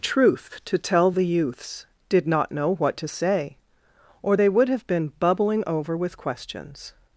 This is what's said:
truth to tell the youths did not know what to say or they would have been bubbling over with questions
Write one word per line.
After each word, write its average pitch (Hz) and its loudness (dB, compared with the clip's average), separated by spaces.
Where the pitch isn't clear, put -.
truth - 2
to - -2
tell 180 4
the 185 0
youths 170 -4
did 180 2
not 156 0
know 147 -2
what 151 0
to 156 -8
say 165 -4
or 202 2
they 202 4
would 226 4
have 254 -4
been 165 -2
bubbling 208 2
over 160 -4
with 175 -6
questions - -12